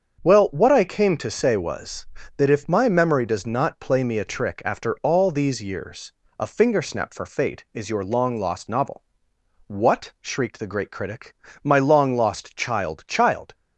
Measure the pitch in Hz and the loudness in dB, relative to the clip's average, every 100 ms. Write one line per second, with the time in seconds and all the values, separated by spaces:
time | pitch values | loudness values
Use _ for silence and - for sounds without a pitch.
0 | _ _ 156 208 196 143 240 277 185 - | _ _ 6 6 6 4 4 6 2 0
1 | 208 156 117 - 139 107 85 67 - - | 0 0 -4 0 2 2 -2 -8 -12 -14
2 | - - - - 139 143 - 180 254 175 | -14 -16 -14 0 2 2 2 2 2 2
3 | 170 143 113 107 113 120 151 - - 131 | 2 2 0 -4 -2 -2 -2 -4 -2 0
4 | 127 110 95 - 110 - - 104 117 - | 0 -2 -4 -4 -4 -4 -8 -4 -4 -2
5 | 139 175 190 143 143 123 98 92 - - | 0 2 2 0 -2 -4 -6 -8 -10 -16
6 | - _ _ - 107 - 240 202 139 107 | -20 _ _ -10 -10 2 2 2 -4 -6
7 | - - 92 - 131 - _ 117 101 107 | -8 -8 -8 -4 -4 -4 _ -12 -6 -6
8 | 98 120 123 117 92 90 - 117 139 - | -2 -2 -2 -2 -4 -6 -6 -4 -4 -8
9 | _ _ _ _ _ _ _ 101 117 - | _ _ _ _ _ _ _ 0 2 2
10 | - _ - - 120 - 104 101 95 - | -4 _ -10 -4 -6 -6 -8 -6 -8 -8
11 | 95 110 - _ - - 143 139 135 151 | -10 -10 -16 _ -20 -10 2 2 6 4
12 | 135 123 110 95 - - - 110 87 78 | 4 2 0 0 -14 -10 -4 -2 -4 -8
13 | - - 233 87 - _ _ | -6 0 2 0 -10 _ _